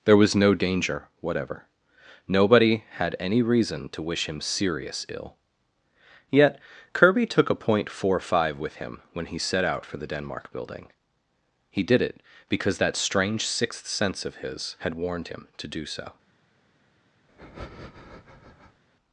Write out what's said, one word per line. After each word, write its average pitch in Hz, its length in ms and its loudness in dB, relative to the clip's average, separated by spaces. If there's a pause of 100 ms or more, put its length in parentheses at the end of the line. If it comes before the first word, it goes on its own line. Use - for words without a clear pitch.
There 104 140 8
was 104 180 6
no 101 200 6
danger 90 520 -2 (120)
whatever. 78 460 -6 (640)
Nobody 110 580 6 (120)
had 87 220 -2
any 104 240 0
reason 101 460 0
to - 120 -10
wish 82 260 -4
him 76 140 -8
serious 78 680 -4
ill. 71 280 -14 (960)
Yet 139 280 6 (340)
Kirby 190 320 6
took - 240 2
a 104 60 2
point 107 340 0
four 95 300 0
five 80 380 0
with 76 180 -6
him 60 260 -12 (100)
when 82 140 -8
he 82 120 -8
set 92 280 0
out 71 180 -2
for - 140 -12
the 73 100 -10
Denmark 71 460 -10
Building. 62 340 -12 (840)
He 98 140 -2
did 120 160 4
it - 220 -2 (260)
because 98 300 -2
that 87 180 0
strange 101 500 0
sixth - 420 -6
sense - 360 -4
of - 120 -10
his - 440 -10
had 87 140 -4
warned 85 360 -6
him - 300 -16
to - 100 -12
do 73 200 -8
so. - 260 -12 (3000)